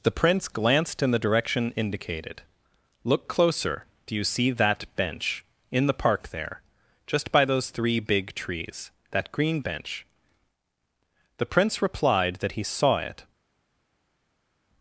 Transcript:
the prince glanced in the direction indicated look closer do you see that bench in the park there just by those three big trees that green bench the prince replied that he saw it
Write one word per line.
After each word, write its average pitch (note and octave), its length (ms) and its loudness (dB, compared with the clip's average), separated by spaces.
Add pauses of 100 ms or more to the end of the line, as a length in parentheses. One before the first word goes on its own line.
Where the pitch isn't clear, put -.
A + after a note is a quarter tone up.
the G#2+ 80 4
prince F3+ 360 2
glanced C3 560 0
in C3 80 2
the A#2+ 80 2
direction A#2 560 0
indicated G2 680 -6 (600)
look - 240 0
closer D#3+ 580 0 (220)
do A2 80 -6
you G#2 80 -2
see B2 260 0
that A2+ 460 0
bench - 500 -4 (240)
in C3 180 2
the - 120 -2
park A2 300 2
there D#2 320 -10 (440)
just - 260 -2
by C#3+ 120 6
those C3 260 0
three A#2 300 0
big G2+ 340 0
trees - 580 -8 (180)
that - 220 -2
green D#3 280 0
bench - 460 -8 (1300)
the A#2+ 100 -2
prince - 360 2
replied G2 540 2
that - 160 -4
he G#2 120 -6
saw B2+ 340 2
it - 280 -8 (1500)